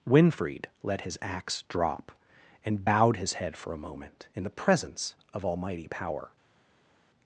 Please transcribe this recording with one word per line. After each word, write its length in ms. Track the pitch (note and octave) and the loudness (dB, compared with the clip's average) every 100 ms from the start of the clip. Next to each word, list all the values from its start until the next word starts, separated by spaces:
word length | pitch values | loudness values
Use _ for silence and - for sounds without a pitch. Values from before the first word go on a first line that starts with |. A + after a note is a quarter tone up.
Winfried 600 | - C#3 F3 - D#2 C2+ - _ | 8 8 8 4 -6 -6 -14 _
let 200 | G#2 G2 | -4 -4
his 180 | F#2+ F2 | -6 -8
axe 400 | - F#2 - - - | -6 -6 -6 -8 -4
drop, 420 | F2+ E2 - - - _ - - _ | 0 0 0 -12 -20 _ -20 -20 _
and 220 | G#2+ G#2 | -4 -2
bowed 320 | G2 G#2 A#2 G2 | 2 6 6 4
his 180 | F#2 | -4
head 220 | - F2 - | -4 -6 -6
for 160 | - | -10
a 60 | D#2+ | -8
moment 500 | D2+ C#2+ C#2 _ - | -10 -12 -14 _ -14
in 120 | - | -8
the 60 | F#2+ | -8
presence 680 | - - F#3 C#2+ - - - _ | -2 2 2 0 -10 -10 -12 _
of 120 | G#2+ | -6
almighty 440 | F#2+ F2 F#2 F2 D#2 | -4 -4 -4 -8 -8
power. 420 | - F2+ D2 - _ _ _ _ _ _ _ _ _ | -8 -6 -6 -8 _ _ _ _ _ _ _ _ _